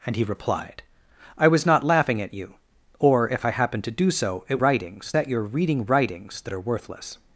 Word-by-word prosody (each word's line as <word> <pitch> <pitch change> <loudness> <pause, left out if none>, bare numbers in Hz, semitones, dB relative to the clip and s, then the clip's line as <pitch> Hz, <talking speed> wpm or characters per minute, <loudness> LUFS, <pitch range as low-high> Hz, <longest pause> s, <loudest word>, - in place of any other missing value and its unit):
And 120 - -4
he 115 - +1
replied,' 105 -3 -5 0.5
I 155 - +6
was 160 -1 +4
not 160 -3 +5
laughing 145 -8 +3
at 100 - -9
you, 95 -1 -12 0.4
or 130 -5 +4
if 125 -2 -3
I 120 - +2
happened 120 -3 -2
to 115 - -5
do 185 +10 +1
so, 100 - -3
it 135 -1 -2
writings 120 -8 -1
at 155 -2 +1
your 120 -3 -2
reading 140 - -1
writings 105 -7 -1
that - - -9
are 95 - -7
worthless. 115 +3 -7
120 Hz, 205 wpm, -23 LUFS, 105-145 Hz, 0.5 s, I